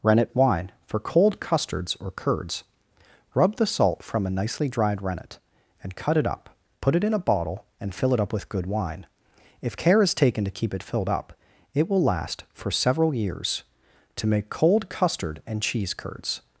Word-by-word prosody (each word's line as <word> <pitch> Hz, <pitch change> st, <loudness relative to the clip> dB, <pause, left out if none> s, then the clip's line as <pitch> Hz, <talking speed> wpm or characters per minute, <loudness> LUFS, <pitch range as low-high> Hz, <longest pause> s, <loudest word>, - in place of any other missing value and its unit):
Rennet 110 Hz, +3 st, +4 dB
Wine 105 Hz, -9 st, +3 dB
for 110 Hz, -, -3 dB
cold 195 Hz, -, +4 dB
Custards 95 Hz, -, -1 dB
or -, -, -7 dB
Curds. -, -, -3 dB, 0.7 s
Rub 195 Hz, +5 st, +4 dB
the 225 Hz, -3 st, +3 dB
salt 215 Hz, -, +2 dB
from 110 Hz, -3 st, -2 dB
a 95 Hz, -, -2 dB
nicely 110 Hz, +10 st, -1 dB
dried 105 Hz, -6 st, 0 dB
rennet, 95 Hz, -3 st, -6 dB, 0.5 s
and 95 Hz, 0 st, -9 dB
cut 155 Hz, +9 st, 0 dB
it 155 Hz, -, +3 dB
up; -, -, -4 dB, 0.3 s
put 135 Hz, -, +3 dB
it 175 Hz, -, +2 dB
in 215 Hz, +1 st, +2 dB
a 215 Hz, -, +2 dB
bottle, 85 Hz, -, -1 dB
and 100 Hz, -2 st, -6 dB
fill 130 Hz, +6 st, +1 dB
it 125 Hz, -, +3 dB
up 105 Hz, -1 st, -1 dB
with 105 Hz, -, -4 dB
good 95 Hz, -4 st, -3 dB
wine. 95 Hz, -5 st, -4 dB, 0.6 s
If -, -, -5 dB
care 185 Hz, +6 st, +6 dB
is 195 Hz, -2 st, +4 dB
taken 125 Hz, -7 st, +3 dB
to 100 Hz, -, -2 dB
keep 115 Hz, +1 st, -4 dB
it 95 Hz, -, -4 dB
filled -, -, -2 dB
up, -, -, -2 dB, 0.4 s
it 155 Hz, +3 st, +3 dB
will 195 Hz, -3 st, +3 dB
last 80 Hz, -, -1 dB
for -, -, -6 dB
several 160 Hz, +5 st, +3 dB
years, 105 Hz, -8 st, -2 dB, 0.5 s
to -, -, -2 dB
make 105 Hz, -1 st, +1 dB
cold 195 Hz, +5 st, +3 dB
custard 85 Hz, -, -1 dB
and 110 Hz, -1 st, -5 dB
cheese 105 Hz, -4 st, 0 dB
curds. -, -, -5 dB
110 Hz, 190 wpm, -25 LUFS, 95-160 Hz, 0.7 s, care